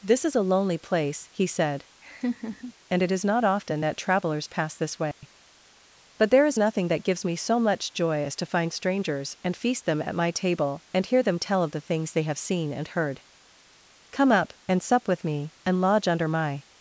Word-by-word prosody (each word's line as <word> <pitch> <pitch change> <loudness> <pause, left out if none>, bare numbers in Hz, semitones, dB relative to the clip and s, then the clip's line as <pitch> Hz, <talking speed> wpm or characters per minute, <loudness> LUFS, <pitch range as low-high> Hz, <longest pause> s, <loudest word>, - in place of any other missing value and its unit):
"This 230 - +4
is 315 -4 0
a 240 - +5
lonely 185 -3 +1
place," 155 -5 -2
he 195 - 0
said, 155 -6 -1 1.1
"and 180 +1 +3
it 185 - +2
is 190 0 0
not 220 +4 +2
often 190 -6 +1
that 155 -1 -1
travelers 170 -6 0
pass 155 -2 -4
this 160 -1 -4
way. 155 -3 -6 0.9
But 220 -1 +5
there 265 +5 +8
is 290 -7 +2
nothing 210 -4 +2
that 165 -3 -1
gives 185 -1 0
me 170 -2 -1
so 230 +6 +1
much 205 -5 0
joy 160 -4 0
as 140 -1 -4
to 180 - -4
find 170 0 -1
strangers 165 -7 -2
and 180 0 -2
feast 245 +1 -2
them 155 -2 +1
at - - -6
my 170 0 +1
table 165 -6 -1
and 185 0 +1
hear 255 0 +4
them 195 -7 +1
tell 190 +1 +1
of 165 - -1
the 155 - -6
things 160 0 -3
they 160 -1 +1
have 150 -2 -3
seen 165 -6 -1
and 145 +2 -7
heard. 150 -6 -3 0.9
Come 275 -3 +4
up, 190 -7 +3
and 185 -1 +2
sup 245 0 +3
with 180 -2 -1
me, 150 -1 -4
and 185 0 +2
lodge 200 +1 +3
under 170 -1 +2
my 155 -3 -2
175 Hz, 210 wpm, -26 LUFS, 155-195 Hz, 1.1 s, there